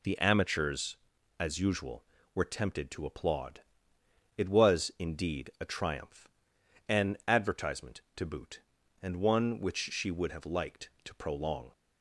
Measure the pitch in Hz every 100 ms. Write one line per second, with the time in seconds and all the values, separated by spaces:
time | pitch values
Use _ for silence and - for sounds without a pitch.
0 | - 95 95 104 92 - 73 69 - -
1 | _ _ _ _ 82 76 98 90 65 58
2 | _ _ _ - 87 - 104 - 69 -
3 | 71 - 90 73 65 - _ _ _ _
4 | _ _ _ - 95 101 110 85 - -
5 | 85 78 85 71 62 _ - - 87 71
6 | - - - _ _ _ _ _ - 104
7 | 98 101 - 113 101 - 76 69 62 -
8 | _ - 85 76 - - _ _ _ _
9 | 95 90 104 113 117 110 95 - - -
10 | 98 85 82 78 76 87 76 - - _
11 | - - 82 71 78 69 62 _ _ _